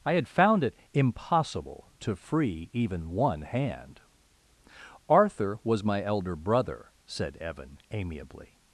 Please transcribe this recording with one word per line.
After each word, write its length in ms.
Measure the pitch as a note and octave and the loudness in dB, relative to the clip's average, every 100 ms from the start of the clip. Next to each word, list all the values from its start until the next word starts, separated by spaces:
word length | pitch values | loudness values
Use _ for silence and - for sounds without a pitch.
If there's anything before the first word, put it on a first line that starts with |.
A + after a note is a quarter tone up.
I 80 | D3 | 2
had 140 | C#3 A#2 | 0 2
found 360 | - G3 G#3+ | 4 6 6
it 120 | B2 - _ | 2 -2 _
impossible 960 | D3 C3 - - E3 D3 F#2 - - - _ | 2 2 0 0 2 2 -6 -8 -16 -20 _
to 160 | - | -6
free 540 | F#2+ - D3+ C3+ D#2+ E2 | -6 -2 0 0 -2 -6
even 380 | A#2+ A2+ F2+ D#2+ | -2 -2 -2 -4
one 320 | F#2 C#3 D#2 | 0 0 -2
hand. 580 | D2 A#2+ C#3+ B1 B1 - _ _ _ _ _ _ _ - - - - | -4 -4 -4 -6 -12 -20 _ _ _ _ _ _ _ -20 -20 -20 4
"Arthur 500 | E3 G#3 - G2+ G#2+ | 4 4 0 -4 -2
was 200 | A2+ A2+ | 0 0
my 180 | G#2 G2+ | 0 -2
elder 340 | G2 G#2 F2+ E2 | -2 -2 -4 -6
brother," 560 | E2+ A#2+ A#2+ A#1+ - _ - | 0 0 0 -8 -14 _ -16
said 300 | - D#2 C#2+ | -6 -6 -6
Evan 400 | E2 C#2+ C2+ C#2+ _ | -12 -10 -16 -18 _
amiably. 720 | G#2+ F#2 D2+ C2+ - - _ _ | -8 -8 -10 -14 -20 -20 _ _